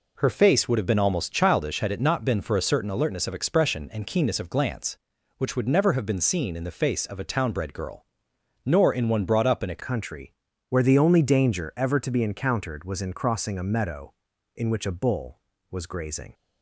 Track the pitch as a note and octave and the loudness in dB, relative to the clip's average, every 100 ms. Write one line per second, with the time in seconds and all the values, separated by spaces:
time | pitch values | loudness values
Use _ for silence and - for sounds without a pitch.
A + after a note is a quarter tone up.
0 | _ - C3+ - G3+ C3 - A2+ F2+ G#2 | _ 0 0 4 4 4 2 0 2 2
1 | G2+ F2+ - - F#3+ A#2+ D#2 - G2+ G2 | 4 2 -2 0 2 2 0 -4 -4 0
2 | C#3 E3+ A2+ G#2+ - G2+ - C#3 G2+ G2 | 0 0 0 -2 0 0 2 -2 -2 -2
3 | D3+ F#2+ - F#2 - D#3+ D3+ E2+ C#2+ G#2+ | -2 -4 -6 -6 0 0 0 -2 -8 -10
4 | G#2+ F#3 C3+ - F2 C3 B2+ B1+ - - | -4 0 0 -2 -4 -2 -4 -6 -12 -12
5 | _ _ _ _ C3 - G#2+ D#3+ G3+ C3 | _ _ _ _ -4 -2 0 2 2 0
6 | G2 F#2+ - F3+ A2 E2+ E2+ - D3 F#2 | -2 -2 -2 -2 -4 -4 -8 -2 -2 -2
7 | - F#2+ F#2+ - B2+ F2+ D#2 D#2 D2 G1+ | -6 -8 -6 -2 -2 -2 -6 -6 -10 -10
8 | _ _ _ _ _ _ - F3+ E3+ B2+ | _ _ _ _ _ _ 0 4 4 4
9 | A#2 A2 F#2+ A2 A#2+ A#2+ F#2 E2+ - B2 | 0 0 2 2 4 0 -2 -6 -4 -4
10 | - D2 C2+ _ _ _ _ B2+ B2+ C3+ | -4 -12 -16 _ _ _ _ 2 6 6
11 | D#3+ F3 C3 C3+ C3 F2+ D#2+ - C3 C#3 | 8 6 6 4 4 0 -6 -4 0 0
12 | - B2 G#2+ G2 C3+ A2+ F2+ D2+ F2+ F#2 | 0 -2 -2 -2 -2 -2 -4 -10 -8 -6
13 | F#2+ - B2+ A2+ - F#2+ F#2+ A2+ G2 D2 | -6 -2 -2 -2 -4 -4 -2 -2 -2 -6
14 | C#2 _ _ _ _ - A#2 A2 G2 F2 | -14 _ _ _ _ -6 -2 -2 -4 -2
15 | B2+ F2+ B1+ - _ _ _ F#2 E2 F2 | -2 -2 -6 -18 _ _ _ -10 -8 -8
16 | D#2 D2 - - _ _ | -8 -10 -12 -20 _ _